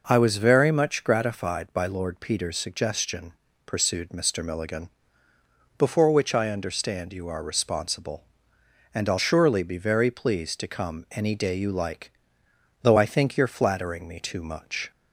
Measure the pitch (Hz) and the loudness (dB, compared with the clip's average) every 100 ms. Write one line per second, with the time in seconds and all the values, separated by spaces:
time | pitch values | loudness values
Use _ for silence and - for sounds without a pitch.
0 | - 120 117 101 113 131 151 151 147 - | 4 4 4 4 6 6 6 2 -2 -4
1 | - 110 120 - 90 85 85 - 90 95 | 0 0 0 -4 -6 -6 -4 -4 -2 -2
2 | 92 87 - 107 87 85 101 - 113 - | -4 -6 -4 -4 -2 -6 -8 -4 -2 -2
3 | - 87 85 _ _ _ - 92 - 87 | -6 -8 -12 _ _ _ -8 -2 -2 -2
4 | 87 87 - - 82 80 80 78 85 _ | -6 -4 -4 -4 -6 -6 -6 -8 -10 _
5 | _ _ _ _ _ _ _ _ 139 - | _ _ _ _ _ _ _ _ 0 4
6 | 156 151 131 120 110 101 95 - - 92 | 4 4 2 0 0 -4 -6 -6 -6 -6
7 | 90 92 85 80 78 - - 82 80 - | -8 -10 -8 -8 -4 -6 -4 -4 -4 -8
8 | 80 78 _ _ _ _ _ _ _ 110 | -8 -12 _ _ _ _ _ _ _ -4
9 | 104 92 - 165 165 101 87 90 104 110 | 0 0 4 4 6 4 -2 -4 0 2
10 | 123 - 127 95 78 - - - 90 80 | 2 0 -2 -2 -4 -8 -8 -6 -6 -8
11 | - - 107 107 98 92 101 92 85 80 | -10 -4 -2 -2 -2 -2 -2 -2 -4 -6
12 | - _ _ _ _ _ _ _ 123 107 | -18 _ _ _ _ _ _ _ 6 8
13 | 104 - 139 - 127 - 110 95 90 85 | 6 2 2 2 0 2 0 0 -6 -8
14 | 85 85 - 95 80 78 _ - - _ | -10 -10 -8 -8 -8 -10 _ -10 -10 _
15 | _ | _